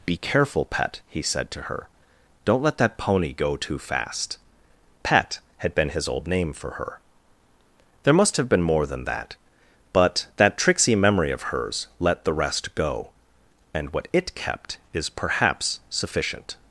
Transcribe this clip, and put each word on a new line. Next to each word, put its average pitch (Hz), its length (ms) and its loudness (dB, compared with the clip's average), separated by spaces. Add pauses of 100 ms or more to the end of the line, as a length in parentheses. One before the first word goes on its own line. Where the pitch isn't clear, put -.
"Be 87 120 -2
careful, - 480 0
pet," - 420 -4
he 78 140 -6
said - 300 -4
to - 120 -10
her; - 260 -10 (540)
"Don't 127 200 2
let 151 140 0
that - 200 2
pony 90 360 0
go 73 220 0
too 71 220 -6
fast." - 600 -6 (680)
Pet - 360 2 (180)
had - 180 -4
been 78 140 2
his 73 180 -4
old 67 200 -4
name 87 260 0
for - 180 -10
her. - 280 -10 (1040)
There 143 100 6
must 196 240 4
have 127 120 -2
been 92 140 4
more 80 240 2
than 65 180 -8
that, 58 300 -8 (580)
but 90 320 4 (120)
that 104 200 6
tricksy 180 380 2
memory 98 360 4
of 65 120 -4
hers - 440 -6 (120)
let 87 260 0
the 80 80 2
rest 73 400 -2
go, 71 380 -4 (640)
and 73 180 -4
what 76 180 -4
it 180 220 0
kept - 440 -8 (140)
is - 180 -4
perhaps - 760 -2
sufficient. - 680 -6 (140)